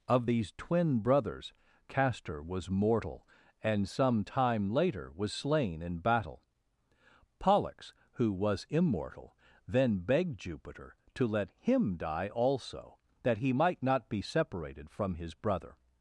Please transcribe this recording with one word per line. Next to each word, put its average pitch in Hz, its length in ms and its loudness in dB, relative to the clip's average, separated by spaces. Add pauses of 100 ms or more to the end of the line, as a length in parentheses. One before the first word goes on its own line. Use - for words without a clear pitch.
Of 120 200 4
these 117 320 0
twin 170 420 0
brothers, 104 540 0 (340)
Castor 113 540 0
was 87 280 -6
mortal, 98 580 0 (340)
and 104 260 0
some 123 360 2
time 117 480 0
later 113 420 -2
was 98 200 -4
slain 120 520 -2
in 87 160 -4
battle. 107 440 0 (960)
Pollux, 175 540 2 (200)
who 110 200 2
was 98 360 0
immortal, 85 680 -2 (300)
then 117 320 2
begged 135 400 0
Jupiter - 560 -12 (200)
to 127 120 2
let 104 320 0
him 208 380 2
die 85 320 -2
also, 117 680 -2 (240)
that 113 160 2
he 127 140 0
might 160 300 2
not 131 260 0
be 104 120 -2
separated 78 680 -4
from 95 240 -2
his 82 200 -8
brother. - 420 -4 (240)